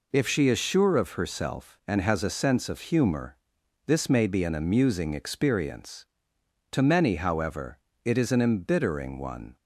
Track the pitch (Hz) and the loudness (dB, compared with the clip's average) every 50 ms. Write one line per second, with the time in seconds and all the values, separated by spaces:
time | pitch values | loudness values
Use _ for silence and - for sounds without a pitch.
0 | _ _ - 139 127 - - - 143 131 117 - - - - 185 202 196 175 127 | _ _ 0 0 0 0 2 4 4 4 4 2 0 0 2 4 4 4 4 2
1 | 95 - - - 87 - - - 87 65 - 67 - - - _ _ - 107 104 | 0 0 -2 -4 -4 -4 -4 -6 -6 -6 -6 -8 -12 -18 -20 _ _ -2 0 0
2 | 87 110 107 92 104 90 - - - 139 127 117 - - 85 - - - 170 165 | 2 2 0 2 0 -4 -2 0 0 0 0 0 -2 -6 -8 -10 -6 -2 2 2
3 | 139 98 76 71 64 65 - _ _ _ _ _ _ _ _ _ _ - 151 165 | 2 2 0 -2 -8 -12 -16 _ _ _ _ _ _ _ _ _ _ -2 0 0
4 | - - 139 120 110 101 92 98 87 85 80 76 78 85 101 120 135 131 101 87 | 2 2 2 2 2 2 0 -2 -2 0 -2 -2 -2 0 2 2 2 2 0 -2
5 | 82 78 76 71 _ - - - 147 143 120 98 78 69 62 52 - - - - | -4 -4 -4 -6 _ -12 -6 -2 -2 0 0 0 -2 -6 -8 -12 -16 -18 -20 -20
6 | - _ _ _ _ _ _ _ _ _ _ _ _ _ - 143 135 143 165 180 | -20 _ _ _ _ _ _ _ _ _ _ _ _ _ -2 2 4 4 4 4
7 | 170 120 90 76 87 90 82 80 80 78 71 76 67 62 - _ _ _ _ _ | 4 2 2 0 0 -2 0 0 -2 -4 -6 -8 -10 -10 -14 _ _ _ _ _
8 | _ 117 120 127 120 - 131 123 120 120 113 98 87 - 175 180 147 98 78 71 | _ -2 0 0 0 2 2 2 2 2 2 0 0 -2 -2 0 0 -2 -2 -4
9 | 67 67 67 65 67 65 62 60 57 55 60 _ _ | -6 -8 -10 -10 -10 -10 -10 -12 -14 -16 -18 _ _